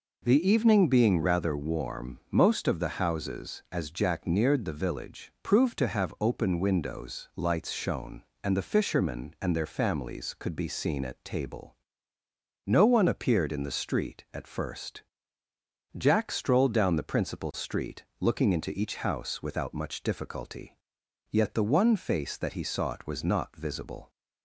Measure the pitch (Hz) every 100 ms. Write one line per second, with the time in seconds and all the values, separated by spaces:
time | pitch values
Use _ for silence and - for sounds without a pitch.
0 | _ _ 123 139 190 220 226 214 165 123
1 | 113 87 87 87 82 73 73 82 62 57
2 | 62 62 _ 104 185 220 - 87 82 -
3 | 90 82 67 58 58 - _ 90 78 82
4 | 95 85 - 92 123 143 85 76 90 69
5 | 53 - - _ - 214 262 - 117 107
6 | 92 - 110 - 101 87 98 95 69 55
7 | 62 - - - 85 85 - - - 69
8 | 57 57 _ _ 101 95 - 208 208 147
9 | 85 60 73 - 92 82 78 - 110 80
10 | 60 55 - - 104 80 82 - 92 71
11 | 64 - - 82 67 60 - _ _ _
12 | _ _ _ _ _ _ - 123 226 240
13 | 175 - - 110 76 71 71 - - 123
14 | 65 - _ 76 - - 69 62 - -
15 | _ _ _ _ _ _ _ _ _ -
16 | 131 185 - - - 127 135 110 95 80
17 | - 123 95 90 78 - - 92 60 -
18 | _ _ 117 - 120 85 82 92 104 -
19 | 107 69 - - 73 - 67 73 76 -
20 | - 101 - - 60 62 52 _ _ _
21 | _ _ _ 107 107 - 104 151 226 214
22 | - 87 73 - 73 - 78 - 76 60
23 | - 76 82 101 - - 76 71 62 55
24 | - _ _ _